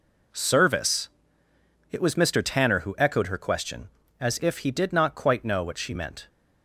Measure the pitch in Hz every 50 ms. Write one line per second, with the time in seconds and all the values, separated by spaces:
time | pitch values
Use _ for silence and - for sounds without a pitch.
0 | _ _ _ _ _ _ _ - - - 131 139 180 170 117 - - - - -
1 | - - _ _ _ _ _ _ _ _ _ _ _ _ _ _ _ _ - -
2 | 185 160 - - 120 - - 123 - - - 135 135 120 101 85 - 98 95 -
3 | 143 143 - 123 98 90 95 - - - 92 82 - - - 60 - - _ _
4 | _ _ _ _ 131 120 117 - - 170 - - - 139 127 - 185 185 - 170
5 | 156 147 - - - 143 127 - - 113 101 92 87 85 82 - - - 87 82
6 | 82 69 - - - _ _ _ _ _ _ _